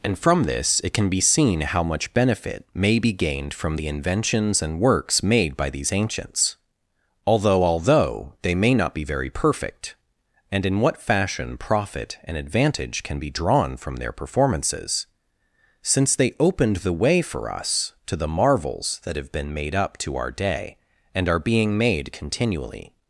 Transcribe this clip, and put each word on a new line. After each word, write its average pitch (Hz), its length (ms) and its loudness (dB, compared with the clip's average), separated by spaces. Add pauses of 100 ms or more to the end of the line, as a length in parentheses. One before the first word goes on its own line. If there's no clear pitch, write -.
And 101 140 -2
from 170 280 4
this 64 380 0
it 90 100 -4
can 101 160 2
be 92 120 2
seen 101 400 4
how 85 220 0
much 80 300 -4
benefit - 600 0
may 104 260 2
be 113 120 2
gained 71 420 -2
from 78 240 -2
the 76 120 -4
inventions 95 760 0
and 80 180 -4
works 107 420 2
made 92 340 2
by 71 120 -2
these 69 240 -4
ancients, - 640 -2 (720)
although 98 360 4
although 82 720 2 (100)
they 90 120 0
may 113 200 4
not 95 200 0
be 78 80 -4
very 67 260 -4
perfect, - 680 -2 (560)
and 98 140 0
in 98 160 2
what 143 200 0
fashion 95 560 -2
profit 101 680 -4
and 82 140 -6
advantage 78 640 -2
can 73 180 -6
be 71 120 -6
drawn 85 480 0
from 67 180 -8
their 60 160 -6
performances, - 960 -2 (760)
since - 340 2
they 127 240 2
opened 139 380 2
the 90 160 -2
way 143 280 4
for 55 280 -6
us - 440 -4 (120)
to 92 120 -4
the 76 100 -2
marvels 82 760 0
that 85 100 -6
have 69 160 -6
been 73 220 -4
made 76 220 -4
up 98 240 -2
to 65 180 -4
our 62 140 -4
day 95 460 -4 (360)
and 90 160 0
are 85 100 4
being 107 380 2
made 95 340 0
continually. 73 840 -6 (140)